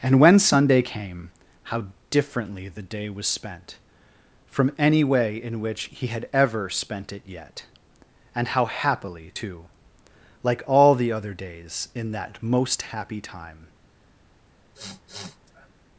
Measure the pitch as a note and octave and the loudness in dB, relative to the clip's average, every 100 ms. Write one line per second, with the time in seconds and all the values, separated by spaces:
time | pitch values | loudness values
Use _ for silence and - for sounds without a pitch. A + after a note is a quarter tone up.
0 | B2+ C3 D#3 G3 - C#3 C#3 C3 B2 A2 | 6 8 10 10 6 4 6 4 2 -8
1 | G2 F2 E2+ _ _ _ - A#2 G2 - | -10 -12 -14 _ _ _ -8 -8 -8 -16
2 | _ D3 C3+ B2 G2 G2 F#2+ G#2+ F#2 G#2+ | _ 0 0 -6 -6 -10 -12 -12 -10 -8
3 | G#2 G2 G2+ - G#2+ F2 F2 - _ _ | -8 -6 -6 -6 -10 -14 -18 -20 _ _
4 | _ _ _ _ _ - C3+ - D3+ D#3 | _ _ _ _ _ 0 0 2 2 4
5 | C#3 C3 A2+ A2 A#2 A2+ A2 A2 - - | 2 2 0 -4 -8 -6 -6 -6 -12 -8
6 | A#2+ A#2 A#2 C3+ C3+ A2 F#2+ - - G2+ | -6 -6 -2 2 2 0 -6 -8 -8 -10
7 | F#2+ G2+ G2 F2 D2 - - _ _ _ | -10 -16 -14 -16 -16 -20 -20 _ _ _
8 | _ _ _ B2 A#2+ C3 A#2 - D3 B2+ | _ _ _ -4 -2 0 0 0 -2 -2
9 | G2 E2+ D#2+ - G#2 E2+ E2 _ _ _ | -6 -12 -14 -10 -10 -10 -18 _ _ _
10 | _ _ - _ B2 A#2+ - C#3 C#3+ C3 | _ _ -20 _ -2 -2 4 8 8 6
11 | A#2+ A2 G2+ F#2 F#2+ E2+ E2 - - B2 | 2 -2 -6 -10 -12 -14 -12 -12 -10 -8
12 | A2+ G#2+ F#2 - A2+ B2 B2+ - - A2 | -6 -6 -8 -8 0 0 0 -4 -8 -10
13 | G2+ G#2+ - F2+ E2 D#2+ D#2+ _ _ _ | -8 -10 -10 -16 -16 -18 -20 _ _ _
14 | _ _ _ _ _ _ _ - G3 F#3+ | _ _ _ _ _ _ _ -18 -18 -18
15 | _ F#3+ F#3+ - _ - _ _ _ | _ -16 -16 -18 _ -20 _ _ _